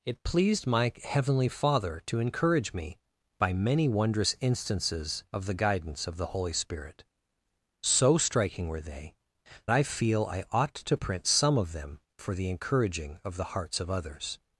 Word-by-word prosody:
It 125 -1 -6
pleased 190 +4 +2
my 120 -1 +3
heavenly 135 -2 +2
Father 120 - 0
to 115 - -2
encourage 125 - +1
me 80 -4 -8 0.4
by 90 - +2
many 130 +11 +2
wondrous 105 -3 +2
instances 90 - -1
of 100 -2 -5
the 105 - -3
guidance 90 -6 -1
of 85 -1 -8
the 85 -2 -4
Holy 90 -2 -4
Spirit; - - -5 0.8
so - - +7
striking 90 - +1
were 80 0 -6
they 75 0 -13 0.6
I 145 - +6
feel 110 -5 0
I 95 -2 -6
ought - - +1
to - - -1
print 90 -3 -5
some 145 0 +6
of 95 -8 -1
them 75 -2 -11 0.2
for 100 - -5
the 95 0 -4
encouraging 90 - -2
of 95 -3 -8
the 95 0 -6
hearts 95 -2 -3
of 90 - -6
others. 80 -6 -5
95 Hz, 165 wpm, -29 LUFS, 85-120 Hz, 0.8 s, so